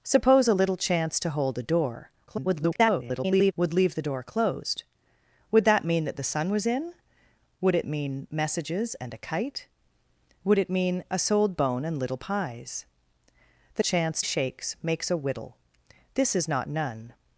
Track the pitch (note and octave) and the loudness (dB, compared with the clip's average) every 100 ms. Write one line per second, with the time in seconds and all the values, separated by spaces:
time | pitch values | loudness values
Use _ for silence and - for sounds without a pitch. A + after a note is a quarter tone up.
0 | - C4 B3 C4 A#3+ F#3+ F#3+ F#3 - E3+ | 4 4 6 6 6 4 2 0 0 0
1 | D#3+ - E3+ D3 C3+ B2+ A#2 E3+ C#3 A#2 | 0 -2 -2 0 -2 -2 0 0 0 -4
2 | - _ _ - D3 D#3+ E3 - A3+ E3 | -16 _ _ -4 -2 0 0 2 2 2
3 | A#2+ B2+ F#3 F#3+ G3 F3 F3 E3+ F#3 D#3+ | -2 -4 2 4 4 2 0 2 2 0
4 | D3 C3 B2+ A3 A3 C3+ - - - _ | -4 -6 -4 0 0 -2 -6 -8 -12 _
5 | _ _ _ _ _ A3 G#3+ G#3+ E3 E3 | _ _ _ _ _ 4 6 4 2 0
6 | D3+ - C3+ D#3 F3 G#3 A#3 B3+ E4 - | 0 -4 -4 -2 0 0 0 -2 -4 -12
7 | _ _ _ _ _ _ F#3 E3+ - D3+ | _ _ _ _ _ _ 2 2 -2 -4
8 | C#3+ C3+ - D#3 D3+ - D3+ F3 A#3 - | -4 -6 -6 -4 -2 -4 -4 -4 -4 -6
9 | B2 A#2+ - D#3+ C4 - - _ _ _ | -10 -10 -6 -4 -4 -8 -14 _ _ _
10 | _ _ _ _ F#3 G3+ F3+ F#3 F3+ F3+ | _ _ _ _ 2 2 2 0 0 -2
11 | - F#3 - G#3 G#3 F3 C3+ B2 D#3 D3+ | -2 -4 2 2 2 2 0 0 -2 -2
12 | B2+ B2+ - G3+ D#3 A#2 B2+ - - _ | -4 -4 -4 -4 -4 -8 -12 -12 -14 _
13 | _ _ _ _ _ _ _ - - F3 | _ _ _ _ _ _ _ -4 0 0
14 | D#3+ D#3 - D#3+ C3 - - - E3 E3 | 0 -2 -4 -2 -2 -4 -12 -6 -4 -2
15 | - F3 C#3 B2+ B2+ _ _ _ _ _ | -2 -2 -2 -4 -8 _ _ _ _ _
16 | _ - C4+ F#3 D#3 C#3 - D3+ C#3+ A2 | _ 0 0 0 0 -2 -2 -4 -4 -6
17 | A#2 - _ | -16 -20 _